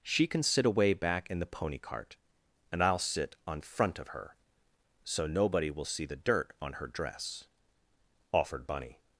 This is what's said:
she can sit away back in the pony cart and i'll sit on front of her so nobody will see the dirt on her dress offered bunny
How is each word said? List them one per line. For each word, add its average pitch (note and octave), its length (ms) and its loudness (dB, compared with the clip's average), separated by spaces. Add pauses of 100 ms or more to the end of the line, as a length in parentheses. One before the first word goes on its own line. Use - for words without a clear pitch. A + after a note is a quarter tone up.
she - 240 2
can D#3+ 160 -2
sit C3 220 4
away G2+ 280 6
back F2 360 -2
in F2+ 100 -2
the E2+ 60 0
pony D2+ 340 -6
cart - 380 -10 (540)
and F2 120 2
i'll F#2 160 4
sit - 360 -2 (100)
on D#2 160 -6
front - 380 0
of - 100 -10
her - 280 -12 (680)
so - 220 -2
nobody E2+ 440 2
will C#2+ 160 -6
see - 200 -6
the C#2+ 100 -8
dirt E2+ 460 0
on C#2+ 120 -6
her C#2 140 -8
dress - 580 -8 (840)
offered C#2 340 0
bunny B1+ 340 -8 (200)